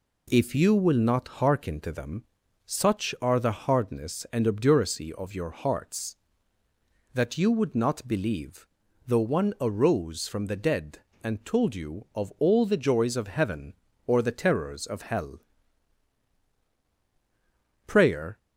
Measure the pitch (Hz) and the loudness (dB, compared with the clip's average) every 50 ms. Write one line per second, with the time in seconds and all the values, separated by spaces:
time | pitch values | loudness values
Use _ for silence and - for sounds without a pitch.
0 | _ _ _ _ _ - 127 120 120 - - 131 165 202 214 208 185 175 147 120 | _ _ _ _ _ 2 2 2 4 2 2 2 4 4 4 4 4 4 4 4
1 | 110 117 120 127 - - - - 123 139 147 - - 98 78 76 - 85 78 - | 4 4 2 0 -2 -8 -4 0 2 2 2 2 -2 -8 -8 -6 -6 -8 -8 -8
2 | 69 69 82 113 - _ _ _ _ _ _ _ _ - - - - 202 214 - | -8 -8 -10 -10 -12 _ _ _ _ _ _ _ _ -10 -4 0 2 2 2 0
3 | - - - - 123 123 123 123 117 117 101 - - - 135 127 110 - - 69 | -4 -8 -6 -2 0 2 2 2 2 0 -2 -2 0 2 2 2 0 -2 -8 -10
4 | 73 - - - - - - 117 110 113 107 104 110 135 156 139 104 - - - | -10 -10 -10 -12 -12 -6 -2 0 2 2 0 2 4 4 4 4 2 -2 -4 -8
5 | 80 80 - - 95 90 101 92 85 82 78 - - 139 113 78 - _ - - | -8 -10 -8 -10 -10 -8 -8 -8 -8 -8 -10 -6 -4 -2 -2 -2 -6 _ -12 -10
6 | - - - _ _ _ _ _ _ _ _ _ _ _ _ _ _ _ _ _ | -10 -12 -14 _ _ _ _ _ _ _ _ _ _ _ _ _ _ _ _ _
7 | _ _ - 127 120 120 - 151 180 220 233 220 214 147 - 117 113 131 - - | _ _ -2 -2 -2 -2 0 0 2 2 4 2 0 0 2 2 2 2 0 -2
8 | - 123 113 95 92 113 110 82 69 65 - - - _ _ _ _ _ _ _ | -4 -4 -4 -2 -2 -2 -4 -4 -6 -10 -16 -20 -20 _ _ _ _ _ _ _
9 | _ 120 120 117 113 110 143 175 202 208 202 _ 131 113 101 101 131 175 165 101 | _ 0 2 2 2 2 0 0 0 0 -2 _ -2 -2 2 4 4 4 4 2
10 | 82 80 82 - - - - 104 104 98 104 101 104 156 147 92 80 76 - - | -2 -6 -8 -10 -10 -8 -6 -6 -4 -4 -6 -2 0 0 0 0 -4 -10 -18 -20
11 | _ _ _ _ - 113 110 104 _ - - 240 247 170 113 92 78 73 80 98 | _ _ _ _ -6 -6 -6 -6 _ -2 0 0 0 0 -2 -6 -8 -8 -10 -12
12 | 120 _ _ 107 104 95 - _ 147 170 214 233 233 196 208 160 123 139 127 113 | -14 _ _ -6 -6 -6 -2 _ 2 4 4 4 2 2 0 0 2 2 4 4
13 | 117 123 120 127 107 95 - 147 156 113 82 73 71 76 - _ _ _ _ _ | 2 2 0 -4 -6 -4 -2 -2 -2 -2 -2 -8 -10 -16 -18 _ _ _ _ _
14 | _ - 123 120 117 120 117 - - 185 156 98 73 71 71 73 - - 110 - | _ 2 2 2 2 0 -4 0 0 0 0 0 -2 -6 -10 -12 -10 -10 -10 -10
15 | - - 113 104 80 69 67 - _ _ _ _ _ _ _ _ _ _ _ _ | -6 -6 -4 -4 -4 -8 -14 -20 _ _ _ _ _ _ _ _ _ _ _ _
16 | _ _ _ _ _ _ _ _ _ _ _ _ _ _ _ _ _ _ _ _ | _ _ _ _ _ _ _ _ _ _ _ _ _ _ _ _ _ _ _ _
17 | _ _ _ _ _ _ _ _ _ _ _ _ _ _ _ _ _ - - 208 | _ _ _ _ _ _ _ _ _ _ _ _ _ _ _ _ _ 2 6 6
18 | 185 123 - 73 78 87 107 _ _ _ _ | 6 6 4 0 -6 -10 -12 _ _ _ _